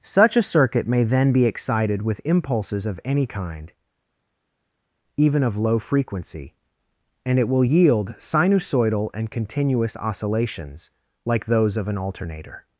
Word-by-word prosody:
Such 215 +3 +4
a 240 - +5
circuit 150 - +3
may 120 0 +2
then 130 +4 +2
be 130 -1 +4
excited 110 -3 0
with 110 -1 -4
impulses 120 - -1
of 95 -5 -6
any 135 0 0
kind, 85 -6 -10 1.5
even 150 -1 +3
of 115 -5 -1
low 115 +1 +1
frequency 100 - -4 0.7
and 130 0 +1
it 125 - +1
will 130 -1 +2
yield 125 - +3
sinusoidal 135 - +1
and 110 0 -6
continuous 115 +1 -2
oscillations 105 -7 -4 0.3
like 115 -2 -2
those 110 -2 +1
of 105 -2 -4
an 105 -1 -3
alternator. 95 -5 -10
115 Hz, 135 wpm, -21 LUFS, 105-135 Hz, 1.5 s, a